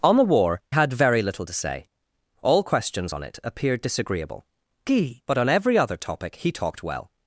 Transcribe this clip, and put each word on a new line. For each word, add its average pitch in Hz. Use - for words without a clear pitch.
On 190
the 269
war 101
had 147
very 120
little 95
to 85
say, 67
all 180
questions 95
on 73
it -
appeared 127
disagreeable; 87
but 131
on 123
every 208
other 110
topic -
he 170
talked -
well. 69